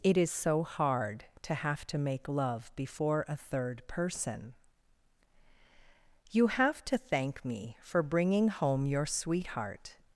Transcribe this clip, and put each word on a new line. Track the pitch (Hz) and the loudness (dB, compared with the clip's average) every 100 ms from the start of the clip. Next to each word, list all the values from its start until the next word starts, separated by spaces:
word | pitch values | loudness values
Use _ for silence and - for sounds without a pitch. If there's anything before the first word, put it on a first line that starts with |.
It | 190 180 | 6 6
is | 170 | 4
so | - 165 156 | 2 2 2
hard | 165 - 147 127 107 107 - - | 0 0 2 2 0 -6 -14 -18
to | - | -6
have | 156 151 147 - | -2 -2 -4 -4
to | 151 | -2
make | 143 135 - | -2 -2 -2
love | 143 127 117 - | 0 0 -2 -8
before | - 131 - 151 151 - | -8 -8 -2 0 0 -2
a | 147 | -8
third | - 135 123 120 - | -4 -4 -4 -8 -8
person. | - 180 - - 107 113 - _ _ _ _ _ _ _ _ - - - - - - - _ - | -4 -4 -2 -6 -6 -12 -18 _ _ _ _ _ _ _ _ -20 -20 -20 -20 -20 -20 -20 _ -2
"You | 220 233 | 4 4
have | - 262 302 | 4 2 2
to | - 254 | -2 -4
thank | - 139 135 - | 0 -2 -2 -4
me | 127 110 117 - | -8 -6 -10 -14
for | - 175 | -2 0
bringing | 147 165 180 202 220 | 2 2 4 4 2
home | 196 143 135 139 | 2 2 2 2
your | 139 | 0
sweetheart. | - - 165 175 175 - 104 - - - _ | 0 -2 0 -2 -2 -6 -6 -8 -16 -20 _